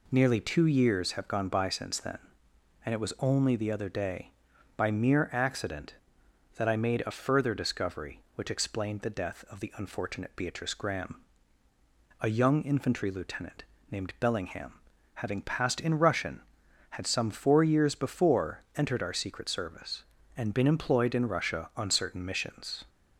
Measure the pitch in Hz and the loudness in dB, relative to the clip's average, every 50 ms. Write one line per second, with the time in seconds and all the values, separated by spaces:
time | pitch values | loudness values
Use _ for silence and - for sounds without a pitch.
0 | _ - 127 127 131 127 120 104 - - - 170 165 160 143 131 123 120 101 90 | _ 2 4 4 6 6 4 2 0 0 4 4 4 6 6 6 4 4 4 2
1 | 87 - - 101 95 - 110 101 95 92 95 95 95 92 - - 101 92 - - | -2 -2 -4 -6 -6 -4 -2 -2 -2 0 0 0 0 0 -2 -6 -6 -6 -8 -6
2 | - - 92 - - - _ _ _ _ _ _ _ _ _ _ - 117 117 107 | -6 -8 -10 -10 -16 -20 _ _ _ _ _ _ _ _ _ _ -6 -4 -2 -2
3 | 110 92 - - 139 131 135 135 135 131 123 104 110 107 107 101 104 95 - 104 | -2 -4 -4 0 2 2 4 4 4 4 2 2 0 -2 -2 -2 -4 -4 -4 -2
4 | 101 95 90 90 - - _ _ _ _ _ _ _ _ _ - 107 110 107 104 | -2 -2 -4 -6 -10 -14 _ _ _ _ _ _ _ _ _ 0 2 2 2 4
5 | 117 131 139 147 - - - 123 131 135 - - - - - 73 67 - - - | 4 4 4 4 2 2 0 0 0 0 -2 -4 -6 -6 -6 -8 -10 -14 -18 -20
6 | _ _ _ _ _ _ _ _ _ _ _ - 113 110 110 110 113 120 120 113 | _ _ _ _ _ _ _ _ _ _ _ 0 2 2 2 2 2 2 0 0
7 | - 107 - - - - 131 139 127 123 104 92 87 - - - 98 87 - - | -2 -4 -6 -6 0 2 2 4 4 2 -2 -2 -4 -4 -2 -2 -4 -4 -4 -6
8 | 76 69 - - _ _ _ - 104 - 107 - - - - 113 104 104 104 101 | -10 -10 -12 -18 _ _ _ -8 -6 -6 -4 -4 -6 -4 -4 -4 -4 -4 -4 -4
9 | - 117 104 - 87 85 - - - - - 98 110 - - - 101 - - - | -6 -6 -4 -4 -6 -6 -6 -10 -16 -16 -10 -10 -10 -10 -6 -8 -10 -8 -4 -6
10 | 90 - - - 90 - _ - 92 82 - - 87 87 - - - 104 98 92 | -6 -6 -6 -8 -10 -10 _ -6 -8 -6 -6 -8 -8 -8 -8 -6 -4 -4 -4 -4
11 | 85 - - - - _ _ _ _ _ _ _ _ _ _ _ _ _ _ _ | -6 -8 -12 -18 -18 _ _ _ _ _ _ _ _ _ _ _ _ _ _ _
12 | _ _ - _ - 113 110 113 123 131 147 151 - 135 143 135 - 127 117 - | _ _ -10 _ -2 -2 2 2 4 4 4 2 2 0 0 2 2 0 0 0
13 | - 98 95 95 85 - - - - - - - - _ _ _ _ _ 104 98 | -2 -4 -2 -4 -8 -8 -8 -10 -10 -12 -12 -18 -20 _ _ _ _ _ -6 -6
14 | 95 90 - _ 120 120 117 107 92 - - - 71 64 - - _ - _ _ | -6 -8 -4 _ 0 0 0 0 -4 -6 -8 -10 -10 -12 -14 -20 _ -20 _ _
15 | _ _ _ - - 101 104 98 - - - - 123 127 - - - 165 160 147 | _ _ _ -8 -6 -4 -4 -4 -4 -6 -2 0 0 0 0 0 0 0 2 4
16 | 165 160 - - - 85 67 - - - _ _ _ _ _ _ _ _ - - | 4 4 4 2 -4 -6 -8 -10 -16 -20 _ _ _ _ _ _ _ _ -12 -6
17 | 92 - - 127 113 110 98 - - 139 143 156 160 160 156 151 151 147 - - | -4 -2 0 0 0 0 -2 0 4 6 6 8 6 6 4 4 4 2 2 -2
18 | 135 123 - - 185 170 131 101 80 76 - - _ _ _ - 147 - 127 113 | -6 -6 0 2 4 6 6 4 2 0 -6 -12 _ _ _ -2 0 0 0 -2
19 | 101 87 - - - 98 - - - - - - 90 82 82 - - - - - | -2 -4 -4 -6 -6 -6 -8 -8 -8 -6 -6 -6 -6 -8 -10 -14 -10 -10 -10 -10
20 | - _ _ _ _ _ - - 117 107 101 127 127 139 160 160 - - 139 120 | -12 _ _ _ _ _ -8 -4 -4 0 2 4 4 4 4 2 2 2 4 4
21 | 120 123 123 123 123 113 95 85 - - - 80 82 - _ - 107 95 - - | 4 2 2 0 0 0 -2 -2 -2 -2 -4 -6 -8 -8 _ -6 -2 0 0 0
22 | 95 92 - 92 90 92 95 - - - - - - - - - - - _ _ | 0 -2 -6 -6 -6 -4 -4 -4 -4 -6 -10 -12 -12 -12 -12 -12 -14 -18 _ _
23 | _ _ _ | _ _ _